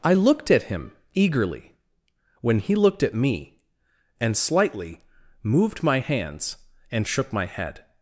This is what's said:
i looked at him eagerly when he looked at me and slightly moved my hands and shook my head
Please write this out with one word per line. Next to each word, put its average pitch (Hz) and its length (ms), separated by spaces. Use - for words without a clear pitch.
i 170 120
looked 240 340
at 135 140
him 87 300
eagerly 127 600
when 117 180
he 190 140
looked 202 300
at 127 100
me 113 460
and 113 160
slightly 113 640
moved 170 400
my 135 160
hands 92 600
and 110 140
shook - 280
my 98 120
head 82 380